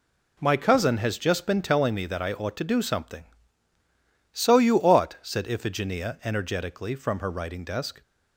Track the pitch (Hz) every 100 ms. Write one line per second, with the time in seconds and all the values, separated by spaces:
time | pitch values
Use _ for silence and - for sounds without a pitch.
0 | _ _ _ _ 143 143 - 254 156 117
1 | 117 - 156 175 - 202 - 147 131 104
2 | 90 90 90 101 104 - 165 240 - 92
3 | - 80 - _ _ _ _ _ _ _
4 | _ _ _ - - 247 233 226 170 160
5 | 82 - - 107 98 117 110 92 98 87
6 | 95 - 117 107 87 95 87 - 101 135
7 | - 98 98 87 85 90 87 104 147 -
8 | _ _ _